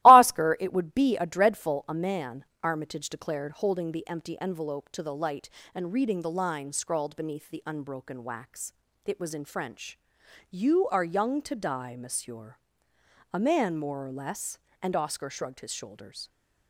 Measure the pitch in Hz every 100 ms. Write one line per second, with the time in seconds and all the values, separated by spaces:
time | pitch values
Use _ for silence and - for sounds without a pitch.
0 | 240 254 240 - 160 - 185 185 160 254
1 | 269 202 170 175 208 208 160 143 - 160
2 | 180 196 131 131 - _ 165 156 151 160
3 | - 160 - 147 143 - 208 185 165 160
4 | - 170 - 165 190 170 151 143 _ -
5 | 151 143 160 143 - - - - 175 233
6 | 254 185 165 175 180 151 139 143 - 160
7 | 147 160 156 151 - 160 - 156 143 131
8 | - 127 120 117 - - - _ _ _
9 | - 196 170 151 143 196 135 - - -
10 | _ _ - - _ 180 247 349 381 190
11 | 170 185 226 285 - 240 180 131 123 123
12 | 120 - - 117 110 - _ _ _ _
13 | _ _ _ 175 247 339 202 156 147 139
14 | 135 131 139 208 - - _ _ 190 180
15 | 151 - 139 - 135 131 120 - 110 104
16 | 101 - - _ _ _